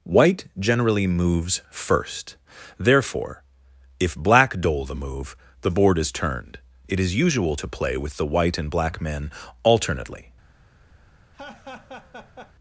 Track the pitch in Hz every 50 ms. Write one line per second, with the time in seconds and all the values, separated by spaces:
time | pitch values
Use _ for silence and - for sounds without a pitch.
0 | _ - 85 107 143 175 196 185 - - _ 95 98 110 117 120 120 113 107 101
1 | 98 92 87 87 87 87 85 85 82 90 - - - _ - - - - - -
2 | - - - - - - - _ _ _ - - - - - - 90 117 135 139
3 | 123 - - 67 - - 65 - _ _ _ _ _ - - - - - - _
4 | 92 85 - - 76 98 113 127 135 127 - 95 85 85 76 69 67 64 67 69
5 | 69 69 67 67 67 - - _ _ - _ - - 98 87 101 101 98 92 82
6 | 76 - - - 87 76 65 60 50 - - - - _ _ - - - 98 92
7 | 95 90 90 113 175 175 139 123 90 80 73 71 - - - - 78 67 64 67
8 | 71 73 - - 82 73 76 85 85 87 87 - 76 76 82 85 80 78 - -
9 | - 76 76 73 73 73 - - - - - _ - 113 117 110 - - 78 64
10 | 58 - - - - - _ _ _ _ _ _ _ _ _ _ _ _ - _
11 | - _ _ _ _ _ _ - 277 285 226 - - 277 254 - - - 269 233
12 | - - - 202 208 - - 262 220 - - -